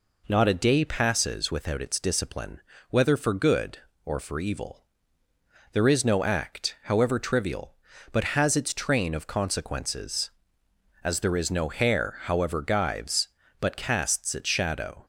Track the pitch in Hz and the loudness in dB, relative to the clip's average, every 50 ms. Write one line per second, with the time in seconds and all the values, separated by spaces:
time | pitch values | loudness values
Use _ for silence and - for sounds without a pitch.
0 | _ _ _ _ _ - 104 104 113 107 98 90 - 113 135 151 156 - - - | _ _ _ _ _ 0 2 4 4 4 4 4 4 4 4 4 2 -2 0 0
1 | 120 117 113 - - - 57 52 - - 82 73 - 82 73 65 65 - - - | 0 2 2 0 -2 -2 -2 -4 -4 -4 -4 -4 -2 -4 -4 -4 -4 -4 -6 -2
2 | - 95 85 - - - - - 57 52 50 - _ _ - - - _ - 123 | -2 -2 -2 -2 -4 -6 -8 -10 -10 -10 -12 -16 _ _ -20 -20 -12 _ 2 2
3 | 131 151 147 - - 117 101 95 147 156 110 64 53 50 - - - _ _ _ | 4 4 2 2 2 -2 0 2 4 4 4 2 0 -4 -10 -18 -20 _ _ _
4 | _ 80 76 67 - - 73 78 87 104 98 - - - - _ _ _ _ _ | _ -6 -6 -6 -4 -6 -6 -4 -4 -4 -4 -4 -8 -12 -12 _ _ _ _ _
5 | _ _ _ _ _ _ _ _ _ _ _ - _ _ _ 107 107 131 147 131 | _ _ _ _ _ _ _ _ _ _ _ -20 _ _ _ 4 6 6 4 4
6 | - 120 104 95 - 104 104 80 - - _ - - - - _ _ - 107 107 | 4 2 2 4 2 0 0 -2 -2 -6 _ -8 -8 -8 -8 _ _ 0 2 2
7 | 123 120 131 117 - - - 127 101 90 65 - - - _ _ _ _ - - | 4 2 0 -2 -2 0 0 0 0 0 -4 -4 -8 -12 _ _ _ _ -20 -20
8 | - - - 113 - - - 143 147 151 143 151 131 - - - - - 139 123 | -20 -2 -2 0 0 2 2 2 2 4 2 2 0 -2 -6 -4 0 0 0 2
9 | 92 82 80 76 - - - 107 98 95 - 95 - - 71 65 - - - - | 2 0 -2 -4 -6 -2 -2 -2 0 0 -2 -4 -4 -4 -8 -6 -4 -6 -6 -6
10 | - - - - - - _ _ _ _ _ _ _ _ _ _ _ _ _ _ | -8 -6 -6 -6 -6 -6 _ _ _ _ _ _ _ _ _ _ _ _ _ _
11 | _ 87 85 - - 95 87 87 82 - 92 87 80 73 - - 120 120 113 76 | _ -2 -2 0 0 0 2 0 0 0 0 0 -2 -2 0 0 2 2 4 2
12 | 55 - - - - - 90 87 87 85 90 78 71 - 107 104 95 73 53 52 | 0 -2 -6 -10 -4 0 0 0 2 0 -2 -4 -2 0 0 0 0 0 -2 -6
13 | 57 - - - - _ _ _ _ _ _ _ - 98 - - - - 123 98 | -6 -4 -2 -2 -2 _ _ _ _ _ _ _ -4 -4 -4 -4 -4 -2 -2 -2
14 | - - - - - - - 71 - - - - 92 82 78 - 50 50 - - | 0 -2 -2 -2 -2 -6 -6 -6 -4 -2 0 0 0 -2 -2 -4 -6 -10 -10 -14
15 | - | -20